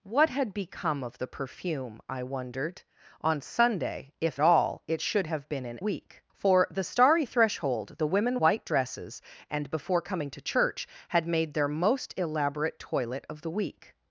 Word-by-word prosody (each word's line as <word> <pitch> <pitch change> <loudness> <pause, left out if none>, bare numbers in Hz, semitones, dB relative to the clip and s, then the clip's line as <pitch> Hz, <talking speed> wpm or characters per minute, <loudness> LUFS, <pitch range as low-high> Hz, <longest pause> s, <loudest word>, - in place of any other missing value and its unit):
What 275 +11 +4
had 260 -4 -1
become 175 -7 -3
of 120 -1 -9
the 130 - -3
perfume, 135 -4 -6
I 130 -1 -4
wondered. 130 +5 -5 0.4
On 160 -1 +2
Sunday, 200 - 0
if 160 -4 -1
all, 160 +4 +5
it 160 0 -1
should 200 -5 +1
have 155 -3 -4
been 140 -4 -4
in 120 -1 -8
week, 205 +1 -5
for 185 -2 +4
The 190 - -2
Starry 265 - +5
Threshold 145 - +1
the 155 - +2
women 230 +9 +1
white 225 - +4
dresses 130 -1 -2 0.3
and 150 -1 -3
before 170 +3 0
coming 175 -6 -4
to - - -11
church - - +1 0.2
had 170 -2 +3
made 160 -2 0
their 145 -1 +1
most 190 - 0
elaborate 155 -3 -1
toilet 125 +2 -3
of 155 0 -10
the 165 - -4
week. 195 -3 -5
160 Hz, 170 wpm, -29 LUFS, 140-195 Hz, 0.4 s, all